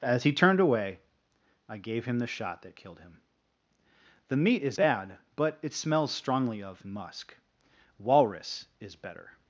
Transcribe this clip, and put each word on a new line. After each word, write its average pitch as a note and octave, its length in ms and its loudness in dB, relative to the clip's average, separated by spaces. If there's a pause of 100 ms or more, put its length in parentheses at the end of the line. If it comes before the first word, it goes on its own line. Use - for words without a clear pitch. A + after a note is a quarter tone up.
As B2 220 2
he C#3+ 100 4
turned F#3 260 6
away A2 400 2 (680)
I A2 80 -10
gave A2+ 280 -6
him A#2+ 140 -2
the A#2+ 80 -2
shot F#2 360 -8
that F2 120 -20
killed F2 240 -20
him. E2 180 -20 (1080)
The C3 100 0
meat F#3+ 260 2
is C#3 160 -4
bad, G#2 400 0 (200)
but D3+ 260 -2
it D3+ 100 -6
smells D#3 380 0
strongly B2+ 520 -2
of F#2+ 220 -14
musk. G2 520 -12 (640)
Walrus G#2+ 680 0 (140)
is G2+ 140 -16
better. F2 360 -16 (200)